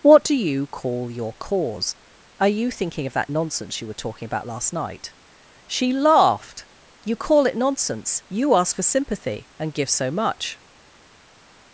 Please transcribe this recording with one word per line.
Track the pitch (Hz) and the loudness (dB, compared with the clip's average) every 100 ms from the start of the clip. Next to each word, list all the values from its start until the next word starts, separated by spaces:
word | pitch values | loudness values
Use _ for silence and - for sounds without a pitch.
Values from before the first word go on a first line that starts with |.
'What | 285 302 | 10 8
do | - | 8
you | 285 180 139 139 | 0 0 -2 -4
call | - 127 123 123 | -6 -4 -4 -6
your | 120 110 | -6 -6
cause? | - - 196 139 101 - - _ - - - | -8 -4 -2 -2 -4 -6 -8 _ -20 -20 0
are | 202 | 0
you | 208 247 | 2 -4
thinking | - 175 - | -2 -6 -4
of | 135 | -4
that | 131 - | -4 -2
nonsense | 151 165 - 95 - | -2 -2 -6 -8 -10
you | 110 | -10
were | |
talking | 107 117 - 113 | -8 -8 -8 -8
about | 110 | -6
last | 117 113 - | -6 -8 -6
night?' | 165 113 87 - - - - - - - | -6 -8 -10 -16 -18 -20 -20 -20 -20 -10
She | - 254 | -2 0
laughed! | 269 302 311 147 101 - - - - - _ | 2 4 6 6 2 -6 -20 -20 -20 -20 _
'You | 202 | -6
call | 226 - 302 262 | -6 2 4 4
it | |
nonsense. | 226 262 277 - 113 - - - | 0 -2 -2 -4 -6 -6 -8 -6
You | 196 294 | -2 4
ask | 196 180 | 4 2
for | - | -2
sympathy, | 180 269 277 202 - 104 - - | -2 -2 -2 -6 -6 -8 -12 -8
and | 156 | -6
give | 147 135 | -4 -2
so | - 131 | -2 -2
much! | 170 220 - - - - - - _ _ - _ _ - - _ | -2 -4 -4 -10 -10 -20 -20 -20 _ _ -20 _ _ -20 -20 _